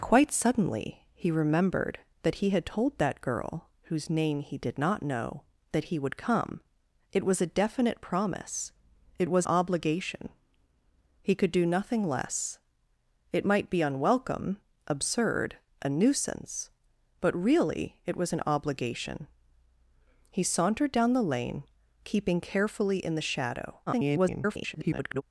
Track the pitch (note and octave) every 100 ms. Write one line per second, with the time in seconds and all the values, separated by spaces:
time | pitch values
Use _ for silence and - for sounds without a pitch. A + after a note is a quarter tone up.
0 | - A#3+ D4 - A#3 B3+ F3+ A2 - -
1 | _ _ F3+ D#3+ D3+ D#3 F#3+ - - -
2 | _ _ E3 - G3 F#3+ - - C4+ -
3 | C#3+ - - A#2 - D#3+ - _ - D#3+
4 | - D#3 D#3 D3 D3 C#3 B2 B2 D3+ G#3
5 | D3 B2 C3 - _ _ _ D#3+ - E3
6 | C3+ - - A3 - - _ _ _ _
7 | _ G3 F#3+ F#3 E3 - G#3+ - A#3 -
8 | - F3 G#3 - - - - _ _ -
9 | - - F3 F3+ F3 F3 F3+ F3 D#3+ E3
10 | - - - _ _ _ _ _ _ _
11 | _ _ - F#3+ F#3+ F3+ E3+ F3 G3+ A#3
12 | F#3+ B2+ - - - - _ _ _ _
13 | _ _ _ F3+ - G3+ - F3+ D3 C3+
14 | D#3 B3 - - - G3+ _ _ - C#3+
15 | - - G#3+ - A2+ - _ _ - C#3+
16 | A#3 C#4 - G1+ G1+ - - _ _ _
17 | _ _ F3 F3 G3 E4 E3+ - - _
18 | - - F3 E3 - D3 D3 C3+ A#2+ -
19 | - - D3 _ _ _ _ _ _ _
20 | _ _ _ - F3 - F3 A3 D4 A#3
21 | A#3 B3+ G3 B2 B2 C#3 - _ _ _
22 | - G#3 F#3+ F3 - G3 G#3 - G3+ G3
23 | - D#3+ - - B2 - - - - A#3+
24 | C#3+ D3 F#3 - G#3 - - D3+ D#3+ D3
25 | C3+ - -